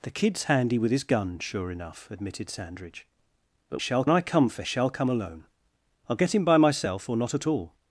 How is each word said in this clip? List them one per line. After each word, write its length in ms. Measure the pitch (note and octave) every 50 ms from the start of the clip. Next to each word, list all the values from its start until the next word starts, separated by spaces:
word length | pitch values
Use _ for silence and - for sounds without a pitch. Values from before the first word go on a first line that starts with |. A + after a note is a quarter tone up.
| -
"The 80 | C3
Kid's 340 | - - G3+ A3 F3+ - -
handy 340 | - D3 C3 B2 A#2+ B2 A#2
with 120 | A2 A2+
his 120 | B2 C#3 -
gun, 340 | - B2+ A2 G2 F2+ F2+ E2
sure 320 | - - - G2+ F#2 F2+
enough," 380 | F2+ F2 F2 E2 D#2+ - - -
admitted 400 | G#2+ F#2 G2+ G2 - - G#2 -
Sandridge, 560 | - - F#2+ E2 F2+ F#2 F#2 E2 - - - _ _ _ _ _ _ _ _ _ _ _ _ _
"but 120 | - -
shall 260 | - - B2+ B2+ C3+ C#3+
I 120 | E3 F3+
come 260 | E3+ - - E3 C3+ A2+
for 140 | - - F#2+
shall 260 | - - B2+ B2 C3
come 180 | - - C3+ B2+
alone. 380 | B2+ A#2 G2 E2+ E2 D#2+ - _ _ _ _ _ _ _ _ _ _ _ _ -
I'll 80 | D3
get 180 | - F#3 E3+ -
him 100 | G#3 F3
by 140 | E3 E3 D#3
myself 500 | D3+ D3+ C#3+ - - G2+ F#2 G2 - -
or 80 | A#2+
not 180 | A2+ A#2+ A#2+ -
at 120 | C#3 -
all. 280 | D#3 D#3 A2+ E2+ E2 _ _ _ _